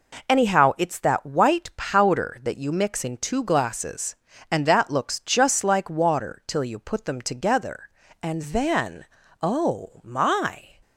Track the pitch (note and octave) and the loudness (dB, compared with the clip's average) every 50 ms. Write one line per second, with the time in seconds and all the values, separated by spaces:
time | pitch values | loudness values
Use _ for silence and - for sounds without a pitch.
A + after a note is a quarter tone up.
0 | _ _ - - - - C4 C4+ B3 G3+ F#3 D#3 C#3 C#3 - - F3+ F3 - - | _ _ -20 -16 -2 2 2 2 4 4 6 6 6 6 4 0 -4 -4 -4 -2
1 | - D#3 B2+ - - D3 C3+ D#3 G3+ C4+ E4+ E4+ _ - _ - - - - G3 | 0 0 0 0 -2 -4 0 2 4 4 2 0 _ -10 _ -10 -8 0 2 4
2 | G3+ G3 E3+ C3 D#2 - - B2 B2 A#2+ - - C#3 C#3+ D#3+ F#3 G3+ G#3 - - | 4 4 4 2 -2 -6 -8 -8 -6 -6 -6 -4 -4 -4 0 0 -2 -2 -2 -6
3 | - F3 B2 - - - B3+ C4+ B3 G3+ E3+ D3 B2+ A#2 - - - D2+ - - | -6 -6 -6 -8 -6 -4 -4 -4 0 2 2 2 2 0 -4 -6 -8 -8 -8 -8
4 | - - - _ _ _ - - - _ E3 D#3 C#3+ D3+ E3+ A3 A3+ - D3 C3+ | -10 -10 -10 _ _ _ -20 -20 -6 _ -2 0 4 4 4 4 4 2 -2 -2
5 | - - - - _ - - A#3 C4 C4+ - - - G3 G3 G3 F#3 - D#3+ D#3 | -2 -2 -8 -8 _ -2 4 4 4 4 2 0 2 2 2 2 0 -4 -2 2
6 | E3 E3+ D#3 C3 A2 D#2+ - - _ - - D3+ C3 B2 A2 G#2 _ - A3 G#3 | 2 2 2 0 -2 -6 -12 -12 _ -4 -2 -2 -2 -2 -6 -10 _ -6 -6 -4
7 | _ - C3+ B2+ - - C3 B2 - G3+ B3 B3+ D#3+ F#2+ - - - _ _ _ | _ -6 -6 -6 -6 -8 -8 -2 0 0 0 0 -2 -6 -12 -12 -18 _ _ _
8 | _ _ - _ - E3 D#3+ E3 D3+ D3 D#3 A3+ C4+ D#4+ E4 - B2 F#2 E2 D#2+ | _ _ -18 _ -6 -6 -6 -6 -6 -4 -2 -2 0 2 0 0 0 -2 -10 -16
9 | - _ _ _ _ _ _ _ - E3+ A#3 D4+ F4 A#3+ B2+ G2+ G#2 - _ - | -20 _ _ _ _ _ _ _ -2 -2 0 0 0 0 -2 -2 -10 -16 _ -20
10 | - A2+ A#2+ B2+ D#3+ C4 F#4 G#4 D#4+ - - - - _ - _ _ _ _ | -18 -8 -2 0 0 2 2 0 -2 -4 -6 -8 -20 _ -20 _ _ _ _